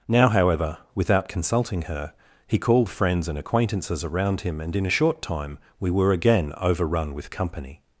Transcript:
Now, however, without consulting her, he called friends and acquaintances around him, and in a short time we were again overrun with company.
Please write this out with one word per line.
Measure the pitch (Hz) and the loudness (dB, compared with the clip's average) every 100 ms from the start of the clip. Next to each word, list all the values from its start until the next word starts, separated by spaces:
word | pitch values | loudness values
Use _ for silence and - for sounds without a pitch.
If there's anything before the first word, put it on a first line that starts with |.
| - | 2
Now, | 117 127 | 4 6
however, | 107 90 80 78 80 _ | 6 4 2 -2 -6 _
without | - 90 95 - | -4 2 2 0
consulting | 92 85 117 117 90 | -6 -2 -2 0 -4
her, | - 73 73 _ _ _ _ | -4 -8 -8 _ _ _ _
he | 107 | -2
called | - 123 113 | 4 4 2
friends | - 92 90 82 | 0 2 2 -2
and | 73 | -6
acquaintances | - 117 113 98 - 80 | -2 0 0 -2 -4 -6
around | 78 85 98 95 | -4 -2 -2 -2
him, | 92 78 | -4 -6
and | 80 | -4
in | 98 | -2
a | 95 | -2
short | - 156 160 | 0 0 0
time | - 80 73 76 _ _ | -6 -6 -6 -12 _ _
we | 95 | -2
were | 92 95 | 2 2
again | 92 117 110 73 - | 4 4 4 0 -2
overrun | 92 85 80 82 78 | -2 0 0 -2 -4
with | 71 - | -8 -10
company. | - 90 - 67 73 _ _ | -4 -4 -4 -12 -16 _ _